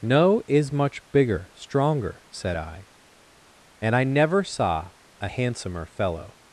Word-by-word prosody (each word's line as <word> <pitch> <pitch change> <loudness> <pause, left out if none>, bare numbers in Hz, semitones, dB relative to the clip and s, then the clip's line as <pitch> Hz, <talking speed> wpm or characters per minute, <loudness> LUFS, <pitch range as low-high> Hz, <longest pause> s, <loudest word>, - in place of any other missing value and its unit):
"No; 165 - +5
is 145 0 +3
much 145 -1 -2
bigger, 115 - +2
stronger!" 140 0 -1
said 90 -2 -5
I, 80 +4 -10 0.9
"and 110 +2 +1
I 130 +1 +4
never 155 +9 +4
saw 80 - -2 0.3
a - - -5
handsomer 100 -9 -4
fellow." 85 -3 -5
130 Hz, 130 wpm, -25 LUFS, 95-145 Hz, 0.9 s, No